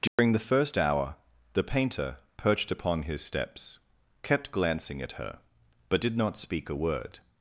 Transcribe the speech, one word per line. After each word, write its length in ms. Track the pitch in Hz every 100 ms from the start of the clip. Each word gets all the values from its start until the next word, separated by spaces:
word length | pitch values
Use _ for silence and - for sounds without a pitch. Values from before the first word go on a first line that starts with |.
During 300 | - - 120
the 80 | 110
first 400 | - 131 147 -
hour, 360 | 76 71 69 - _ _ _
the 100 | -
painter, 540 | - 135 131 - 67 - _
perched 360 | - 107 104 -
upon 320 | - 90 82
his 200 | 76 76
steps, 540 | - 69 - - - - _ _ _ _
kept 280 | - 143 -
glancing 480 | 98 85 80 - 69
at 120 | 64
her, 240 | - 53 50 _ _ _ _ _
but 120 | 92
did 160 | 117 113
not 220 | 107 -
speak 320 | - 85 71
a 60 |
word. 460 | 73 82 69 55 - _ _